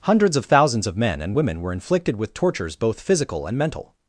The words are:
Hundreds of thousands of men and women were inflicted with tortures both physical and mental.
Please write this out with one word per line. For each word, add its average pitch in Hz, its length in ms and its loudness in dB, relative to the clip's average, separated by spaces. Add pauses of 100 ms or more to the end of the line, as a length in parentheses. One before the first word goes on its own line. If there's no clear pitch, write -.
Hundreds 202 300 4
of 131 100 0
thousands 135 420 4
of 92 100 -4
men 101 240 0
and 98 160 -4
women 107 240 0
were 90 140 -6
inflicted 170 420 -2
with 107 160 -6
tortures 95 420 -4
both - 280 -2
physical 135 440 -2
and 110 120 -4
mental. - 360 -6 (160)